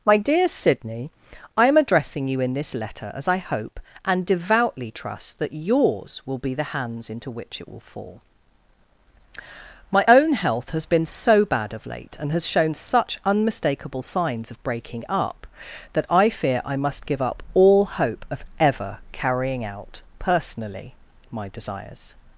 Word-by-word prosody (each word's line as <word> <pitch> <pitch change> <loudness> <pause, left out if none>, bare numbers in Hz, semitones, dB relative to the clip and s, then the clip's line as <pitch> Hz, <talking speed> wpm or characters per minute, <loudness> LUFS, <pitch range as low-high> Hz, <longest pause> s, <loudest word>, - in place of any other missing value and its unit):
"MY 210 0 +6
DEAR 305 - +2
SYDNEY, 120 - +4 0.4
"I 230 +2 +6
am 280 +4 +4
addressing 155 - +2
you 135 0 -3
in 130 0 -2
this 145 +1 +4
letter, 110 -3 -9
as 135 - -2
I 180 0 +2
hope 115 - -8 0.2
and 185 -1 -1
devoutly 190 - 0
trust - - -4
that - - -6
yours 210 - -1
will 135 0 -7
be 130 0 -6
the 150 0 -6
hands 115 -5 -4
into 115 +4 -9
which 120 -2 -11
it - - -17
will - - -18
fall. - - -16 1.7
My 195 +2 +3
own 275 +6 +7
health 125 - -3
has 160 -1 -2
been 165 -1 +1
so 210 +5 +5
bad 110 - -3
of 110 - -12
late - - -12
and 150 -1 -5
has 170 0 +2
shown 155 -1 +2
such 240 +8 +1
unmistakable 195 - -1
signs 125 -11 -2
of 120 - -21
breaking 115 -2 -7
up - - -4 0.5
that - - -1
I 190 +5 +5
fear 130 - -2
I 140 - -5
must 140 0 -2
give 145 -2 -4
up 125 - -4
all 195 +2 +6
hope - - -4
of - - -9 0.2
ever - - 0
carrying 130 -1 -3
out, 100 -1 -11 0.2
personally, 110 +3 -1 0.3
my 105 -4 -10
desires. 95 - -2
140 Hz, 165 wpm, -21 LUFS, 120-195 Hz, 1.7 s, own